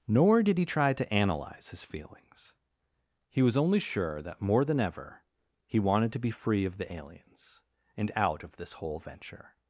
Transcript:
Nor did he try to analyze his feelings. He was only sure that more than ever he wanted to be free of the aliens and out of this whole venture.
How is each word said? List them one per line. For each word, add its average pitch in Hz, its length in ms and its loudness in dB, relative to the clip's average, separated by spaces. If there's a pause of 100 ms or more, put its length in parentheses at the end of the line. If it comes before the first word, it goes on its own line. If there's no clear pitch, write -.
Nor 185 360 6
did 196 140 4
he 180 80 2
try 143 280 2
to 127 200 -2
analyze 98 560 0
his - 140 -12
feelings. - 680 -16 (760)
He - 120 0
was 123 140 4
only 170 240 2
sure 80 420 -4
that 80 200 -10
more 107 240 2
than 147 140 0
ever 85 440 -6 (420)
he 113 140 0
wanted 104 320 2
to 120 80 -6
be 117 120 -2
free 104 340 0
of 95 120 -6
the 92 160 -8
aliens - 720 -16 (340)
and 104 200 -4
out 90 280 0
of 87 140 -18
this - 160 -10
whole 80 300 -8
venture. - 560 -18 (140)